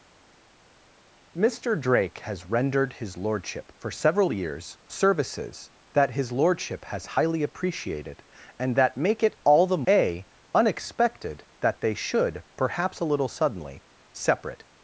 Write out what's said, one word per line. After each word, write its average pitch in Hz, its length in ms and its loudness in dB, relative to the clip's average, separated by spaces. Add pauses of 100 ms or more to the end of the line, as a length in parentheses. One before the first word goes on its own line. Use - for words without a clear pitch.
(1300)
"Mister 226 420 0
Drake 123 440 2
has 90 280 -8
rendered 131 460 0
his 90 240 -10
lordship 104 600 -4
for 113 120 -8
several 175 420 2
years 85 460 -6 (100)
services 147 840 -2 (220)
that 139 200 4
his 123 200 -2
lordship 139 540 0
has - 340 -2
highly 165 240 2
appreciated 82 840 -6 (360)
and 127 160 -2
that 127 200 4
make 202 280 0
it 214 200 0
all 151 220 8
the 175 220 0
a, 104 400 2 (260)
unexpected 214 920 -2 (140)
that 110 180 0
they 110 160 0
should, 101 480 -2 (140)
perhaps 170 420 -2
a 170 80 -2
little 143 220 0
suddenly, 87 560 -4 (260)
separate." - 540 -2 (180)